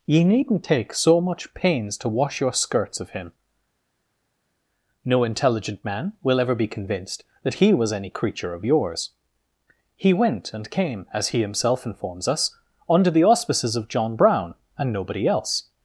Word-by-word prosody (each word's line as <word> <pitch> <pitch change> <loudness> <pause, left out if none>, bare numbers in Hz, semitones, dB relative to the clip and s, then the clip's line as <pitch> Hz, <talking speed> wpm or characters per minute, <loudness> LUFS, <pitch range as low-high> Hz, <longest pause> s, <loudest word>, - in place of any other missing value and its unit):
Ye 155 +2 +5
needn't 225 +1 +3
take 160 - 0
so 165 +1 +5
much 175 -1 -5
pains 115 - 0
to 120 - -3
wash 135 +6 -1
your 130 -3 0
skirts - - 0
of - - -11
him. - - -10 1.7
No 125 -1 +3
intelligent 110 -3 -1
man 115 - -5
will 130 -1 +3
ever 125 0 +1
be 115 -2 -1
convinced 95 -3 -7 0.2
that - - -2
he 200 +2 +6
was 115 - +1
any 100 -3 -6
creature 85 - -5
of 85 - -11
yours. 120 - 0 0.9
He 190 -1 +4
went 225 - 0
and 110 0 -10
came, 135 - -3
as 105 -1 0
he 120 - 0
himself 120 +5 -1
informs 90 -4 -7
us, - - +1 0.3
"under 180 +2 +5
the 165 0 +4
auspices 225 - +3
of 110 -2 -4
John 110 0 -2
Brown - - +3 0.2
and 135 -4 -2
nobody 95 -3 -3
else." - - -1
125 Hz, 165 wpm, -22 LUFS, 105-170 Hz, 1.7 s, he